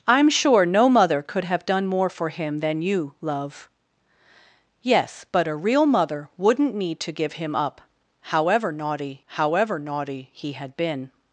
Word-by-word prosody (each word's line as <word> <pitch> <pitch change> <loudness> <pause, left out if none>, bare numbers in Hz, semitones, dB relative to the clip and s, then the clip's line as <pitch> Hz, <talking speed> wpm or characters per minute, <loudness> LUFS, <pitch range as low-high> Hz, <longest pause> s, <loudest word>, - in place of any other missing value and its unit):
"I'm 270 +6 +7
sure 265 - +5
no 210 +9 +5
mother 185 - +5
could 185 +6 -4
have 175 -1 -3
done 195 0 0
more 190 -1 0
for 170 -2 -5
him 155 -2 -5
than 155 0 -2
you, 175 -6 -2
love." 145 -2 -7 1.1
"Yes, 245 -3 +1
but 175 -3 +2
a 155 - -3
real 230 - +3
mother 155 - +1
wouldn't 240 +8 +3
need 180 -6 -5
to 165 - -4
give 155 -1 -4
him 155 -2 -6
up, 145 -3 -3 0.4
however 180 +6 +1
naughty 145 -3 -6
however 175 +6 0
naughty 140 -3 -7
he 150 - -9
had 135 -1 -13
been." 155 -6 -4
165 Hz, 165 wpm, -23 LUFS, 150-195 Hz, 1.1 s, I'm